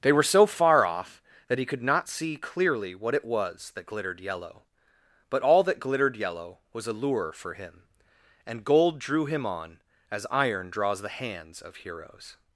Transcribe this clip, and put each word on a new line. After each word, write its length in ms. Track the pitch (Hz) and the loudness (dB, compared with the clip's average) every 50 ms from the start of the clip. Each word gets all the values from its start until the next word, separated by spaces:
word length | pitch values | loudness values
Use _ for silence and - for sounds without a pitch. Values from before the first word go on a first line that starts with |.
They 100 | - 135 | 4 4
were 120 | 147 147 151 | 4 4 4
so 220 | - - 196 208 | 6 8 8 6
far 400 | 208 - - 170 165 156 139 104 | 6 6 2 6 6 6 6 6
off 360 | 87 85 87 92 - - _ _ _ - - _ | 2 0 -6 -8 -10 -16 _ _ _ -20 -20 _
that 120 | _ 123 127 | _ -2 -2
he 60 | 127 | -2
could 180 | - 143 123 117 | -4 -6 -4 0
not 260 | 135 143 175 - - | 0 0 0 0 -4
see 260 | - - 160 160 156 | -10 -8 -6 -6 -6
clearly 580 | 139 - - - 170 185 175 139 113 101 92 90 | -8 -12 -10 -2 0 2 2 2 0 -4 -8 -8
what 200 | 95 107 117 127 | -6 -4 -2 -2
it 100 | - - | -2 -2
was 460 | 117 117 107 98 90 87 - - - _ | 0 0 0 0 -2 -6 -10 -18 -14 _
that 100 | 98 87 | -14 -12
glittered 340 | - 107 107 95 92 90 87 | -8 -8 -6 -6 -6 -8 -6
yellow, 440 | 92 98 95 90 87 85 - - _ _ _ _ _ _ _ _ _ _ _ _ _ _ | -6 -6 -6 -6 -8 -12 -16 -20 _ _ _ _ _ _ _ _ _ _ _ _ _ _
but 120 | - 135 | -4 0
all 220 | - 135 160 185 190 | 4 6 6 6 6
that 160 | 190 - - | 2 -2 -2
glittered 360 | - 131 135 135 139 135 123 | -2 -2 0 2 2 0 0
yellow 440 | 107 104 90 85 85 85 87 95 _ _ _ _ | -2 -6 -4 -4 -6 -12 -12 -16 _ _ _ _
was 140 | 113 107 | -8 -6
a 60 | 117 110 | -6 -6
lure 380 | 107 131 143 135 110 87 80 | -4 -2 0 0 0 -2 -4
for 220 | 78 - - 90 82 | -8 -10 -12 -12 -10
him, 300 | 98 98 85 82 87 _ _ _ _ _ _ _ _ _ _ _ _ _ | -10 -12 -14 -16 -20 _ _ _ _ _ _ _ _ _ _ _ _ _
and 180 | - 117 117 104 | -12 -12 -8 2
gold 360 | - 143 156 170 175 160 139 | 4 6 6 6 4 2 -2
drew 260 | - - 143 160 156 | -6 -4 -2 -2 -2
him 200 | 139 156 147 127 | -2 -4 -4 -4
on 360 | 104 90 82 80 82 82 _ _ _ _ _ _ _ | -4 -4 -6 -8 -14 -16 _ _ _ _ _ _ _
as 160 | 110 104 101 - | -8 -8 -6 -2
iron 380 | - 135 139 123 104 95 92 90 | 0 0 2 2 0 -2 -6 -6
draws 320 | 90 107 101 101 101 98 | -4 -2 0 0 0 -2
the 80 | 101 104 | -6 -10
hands 520 | - - 131 120 98 85 80 80 80 - | -8 -8 -10 -10 -10 -12 -14 -16 -18 -16
of 160 | 82 85 92 | -16 -16 -18
heroes. 600 | - - 92 85 82 80 - - - - - - _ _ _ _ | -14 -12 -12 -12 -12 -14 -16 -20 -20 -20 -20 -20 _ _ _ _